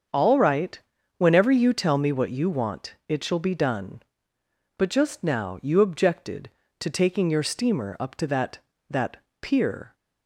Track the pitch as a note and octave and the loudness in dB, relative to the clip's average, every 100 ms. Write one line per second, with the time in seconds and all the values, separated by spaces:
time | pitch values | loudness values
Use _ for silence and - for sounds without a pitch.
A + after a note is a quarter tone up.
0 | _ C#3 F3 C#4 F3 C#3 F3+ - _ _ | _ 0 2 4 4 2 -4 -12 _ _
1 | _ _ F3 E3+ A3 C4 B3 A#3+ F3 C#3+ | _ _ 6 6 6 4 4 2 0 2
2 | C#3+ C3 A#2 B2+ F3+ C#3+ A2+ F2 - - | 2 0 -2 -2 -2 -2 -4 -6 -14 -20
3 | - D3+ - F3 F3+ F3+ C#3 A2 A2 - | -6 -6 -2 -2 -2 0 -2 -2 -8 -16
4 | _ _ _ _ _ _ _ - F#3+ C4+ | _ _ _ _ _ _ _ -4 -2 0
5 | D4 - E3 B2 F#2+ F#2 C3+ E3+ G#3 D3+ | 0 -2 -2 -2 -4 -6 0 2 2 2
6 | F#3 E3+ - G2 - _ _ _ E3 - | 0 0 -10 -10 -12 _ _ _ -8 0
7 | F3+ F#3+ F3 D#3 D3 - B3 F3 G2 - | 0 0 0 0 -2 -2 -2 -2 -4 -8
8 | - - D3 C3+ B2+ - _ _ _ C3+ | -8 -6 -4 -2 -4 -8 _ _ _ -4
9 | A#2 - _ _ - C4+ C#3+ - - _ | -4 -8 _ _ -2 0 0 -4 -14 _
10 | _ _ | _ _